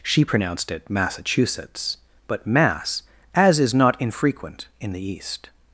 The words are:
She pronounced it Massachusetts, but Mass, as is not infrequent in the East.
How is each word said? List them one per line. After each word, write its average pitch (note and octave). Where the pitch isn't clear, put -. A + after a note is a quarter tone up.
She -
pronounced F2+
it -
Massachusetts, -
but -
Mass, A2+
as F3
is B2
not B2+
infrequent A#2
in G2+
the F#2
East. -